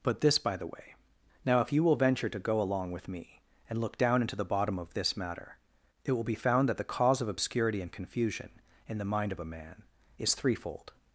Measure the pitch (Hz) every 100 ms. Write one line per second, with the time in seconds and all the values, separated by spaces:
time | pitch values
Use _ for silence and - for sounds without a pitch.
0 | - 110 151 - 107 95 85 - - -
1 | _ _ _ _ 131 123 117 147 165 131
2 | 131 127 113 104 92 110 98 98 92 87
3 | - 90 - - _ _ - 113 113 -
4 | 123 123 113 104 92 98 104 92 85 104
5 | 90 - 90 85 - - _ _ _ _
6 | - 123 113 107 127 127 135 107 104 -
7 | 123 131 113 90 - 123 113 107 87 -
8 | 90 120 113 - - - _ _ - 107
9 | 101 104 104 90 80 80 80 92 - _
10 | _ - 110 - 139 110 85 80 - _
11 | _